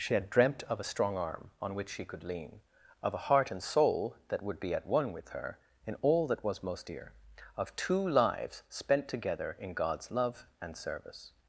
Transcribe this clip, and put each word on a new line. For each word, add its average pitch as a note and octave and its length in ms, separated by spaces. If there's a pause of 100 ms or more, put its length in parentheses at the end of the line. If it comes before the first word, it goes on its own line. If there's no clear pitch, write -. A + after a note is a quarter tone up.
She - 140
had - 160
dreamt C3 320
of A2 160
a G#2 40
strong G2+ 320
arm E2+ 360 (100)
on G2 140
which G2 120
she - 180
could E2 180
lean, F2 380 (420)
of G2+ 100
a - 160
heart C3+ 220
and F#2 100
soul A2+ 540 (140)
that F#2 120
would G2 180
be F2 140
at D#2+ 140
one A#2+ 260
with D#2+ 160
her C2 300 (260)
in A2 160
all D#3+ 280
that A#2+ 120
was G2+ 220
most F#2 240
dear, - 300 (420)
of - 200
two F#3+ 300
lives B2+ 600
spent C#3 380
together E2 500
in F#2 160
God's E2 380
love B2 360 (140)
and E2 160
service. - 540 (180)